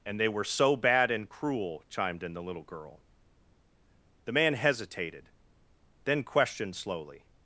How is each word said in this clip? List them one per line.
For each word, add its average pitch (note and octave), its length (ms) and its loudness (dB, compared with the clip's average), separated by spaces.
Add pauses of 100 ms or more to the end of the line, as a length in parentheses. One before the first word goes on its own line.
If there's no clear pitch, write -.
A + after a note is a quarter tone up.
"And G#2 140 -6
they A2 80 2
were G#2 160 -2
so C#3 320 4
bad B2 360 4
and A2 180 -2
cruel," G2+ 600 -4
chimed F2+ 340 -2
in F2 100 -6
the F2 100 -8
little F2 200 -8
girl. D#2 400 -14 (1200)
The A2+ 60 -6
man D3+ 220 4
hesitated, G#2 760 -2 (760)
then C#3+ 180 0
questioned A2 520 0
slowly. D#2 500 -8 (200)